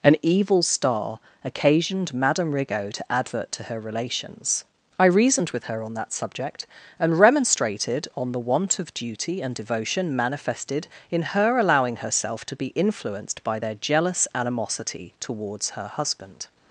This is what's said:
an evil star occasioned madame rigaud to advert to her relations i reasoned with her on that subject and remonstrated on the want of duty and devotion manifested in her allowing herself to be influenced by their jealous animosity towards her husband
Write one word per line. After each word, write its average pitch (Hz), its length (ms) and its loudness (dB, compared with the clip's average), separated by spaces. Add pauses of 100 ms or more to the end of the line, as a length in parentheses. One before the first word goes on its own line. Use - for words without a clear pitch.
an 151 200 10
evil 185 400 4
star 110 560 0 (240)
occasioned 160 680 2
madame 147 400 0
rigaud 107 400 -2
to - 180 -8
advert 123 400 -2
to - 120 -10
her 113 180 -6
relations - 840 -6 (340)
i 185 60 6
reasoned 185 460 6
with 120 140 -4
her 110 200 -4
on 110 120 -8
that - 180 -6
subject - 520 -8 (320)
and 165 220 4
remonstrated 165 960 4
on 127 160 -4
the 123 80 -2
want 143 400 0
of 170 140 -8
duty 120 480 -6
and 127 120 -4
devotion 120 600 -2
manifested 135 720 -4 (220)
in 170 120 0
her 220 360 0
allowing 139 400 2
herself 113 480 -4
to 135 100 -8
be 131 120 -6
influenced 123 760 -2
by 110 160 -2
their 110 160 -4
jealous 160 600 0
animosity 120 840 -4
towards 107 520 -6
her 101 160 -8
husband - 600 -6 (240)